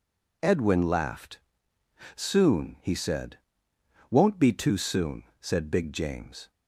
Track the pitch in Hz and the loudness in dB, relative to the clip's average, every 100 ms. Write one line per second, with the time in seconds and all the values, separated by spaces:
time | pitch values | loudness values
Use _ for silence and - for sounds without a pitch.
0 | _ _ _ _ 165 185 107 90 85 85 | _ _ _ _ 0 2 4 2 2 0
1 | 71 - - - _ _ _ _ _ _ | -2 -8 -18 -20 _ _ _ _ _ _
2 | - - - 190 180 87 64 - - 87 | -20 -12 -2 4 4 2 -2 -8 -6 -4
3 | - 76 64 - _ _ _ _ _ _ | -4 -6 -8 -18 _ _ _ _ _ _
4 | _ 123 208 196 135 - 147 95 - 98 | _ 4 4 4 2 2 -2 -2 -2 -2
5 | 80 60 - _ - 87 76 87 82 69 | -4 -6 -16 _ -4 -4 -2 -4 -4 -6
6 | 78 64 57 - - _ | -8 -8 -14 -20 -20 _